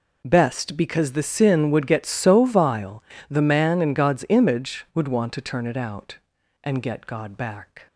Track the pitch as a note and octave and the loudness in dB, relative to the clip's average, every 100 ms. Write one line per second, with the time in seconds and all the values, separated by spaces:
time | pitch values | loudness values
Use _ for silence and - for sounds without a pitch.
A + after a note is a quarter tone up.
0 | _ _ B2+ F3 C#3+ - - D#3 E3 E3 | _ _ 2 4 4 -2 -10 -4 -2 -2
1 | D3 C#3 C#3+ - G#3+ E3 D3+ D3+ D3 D#3 | -2 -4 -6 2 4 4 2 0 2 0
2 | - - F#3 G3+ B3+ G#3+ D3+ A2+ G2 A2 | 0 0 4 6 6 4 2 0 -8 -14
3 | _ - - C#3+ D3 D3 D#3+ F3 D#3 C#3 | _ -20 -6 0 2 2 2 0 0 0
4 | C#3+ C3 - A3+ G#3+ A#2+ C3 - - E3 | 0 -2 0 4 4 0 -6 -14 -8 -6
5 | C3+ A#2+ A#2 - - B2+ A#2+ A#2+ A#2 G2+ | -2 -4 -4 -8 -8 -8 -6 -6 -8 -10
6 | - - _ _ _ _ C#3+ C3+ A#2+ A2 | -16 -20 _ _ _ _ -6 -4 -4 -8
7 | - A2+ G#2+ G2 A#2+ G#2 - - _ | -10 -12 -12 -10 -10 -10 -18 -20 _